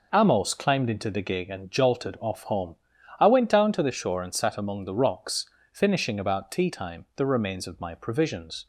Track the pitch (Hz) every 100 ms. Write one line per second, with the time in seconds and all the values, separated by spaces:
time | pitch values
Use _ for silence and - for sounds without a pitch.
0 | _ 196 214 113 90 - - 139 120 101
1 | 110 98 - 92 90 95 98 - 131 120
2 | 104 - 110 - - 104 87 - _ _
3 | - - 190 254 220 208 214 202 143 -
4 | 101 90 90 - 110 - 101 101 92 98
5 | 131 90 - - - _ _ - 208 185
6 | - 101 98 98 - - 180 - 90 85
7 | - - 139 127 98 92 92 90 85 82
8 | - 117 160 92 82 -